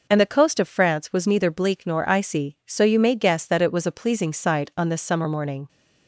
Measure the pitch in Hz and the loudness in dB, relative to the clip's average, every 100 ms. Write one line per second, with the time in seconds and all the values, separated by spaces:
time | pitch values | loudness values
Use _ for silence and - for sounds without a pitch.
0 | _ 208 202 - 311 - 185 - 180 156 | _ 2 4 4 2 2 -2 2 2 0
1 | - 185 180 202 180 160 190 190 180 160 | -2 -2 0 0 0 -2 -4 -4 -4 -4
2 | - 190 196 156 143 - - - 214 220 | 0 -2 0 -4 -6 -10 -14 2 2 4
3 | 220 247 196 165 - 170 170 175 165 - | 2 2 0 -2 -2 0 2 0 -4 -4
4 | 233 233 165 151 170 156 147 - 170 165 | -4 -2 -4 -4 -2 -2 -4 -4 -4 -4
5 | - 170 160 151 147 135 143 _ _ _ | -4 -4 -2 -4 -6 -8 -12 _ _ _